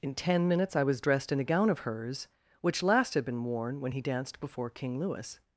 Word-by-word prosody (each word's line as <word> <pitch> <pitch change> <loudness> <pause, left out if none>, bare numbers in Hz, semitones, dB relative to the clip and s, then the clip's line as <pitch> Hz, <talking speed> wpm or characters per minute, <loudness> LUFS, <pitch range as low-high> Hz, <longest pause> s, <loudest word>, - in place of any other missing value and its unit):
In 140 -2 -5
ten 175 +4 +2
minutes 180 +1 +2
I 145 - +5
was 135 -4 +1
dressed 135 +1 +2
in 145 - +2
a - - +1
gown 175 - +4
of 185 - +1
hers, 120 +4 -6 0.3
which 175 +1 +1
last 225 +5 +5
had 150 - +2
been 120 -2 -4
worn 120 +3 -4
when 130 0 -3
he 135 +1 -5
danced 130 0 -4
before 130 -4 -6
King 130 +2 -6
Louis. 190 +3 -5
140 Hz, 235 wpm, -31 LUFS, 125-175 Hz, 0.3 s, I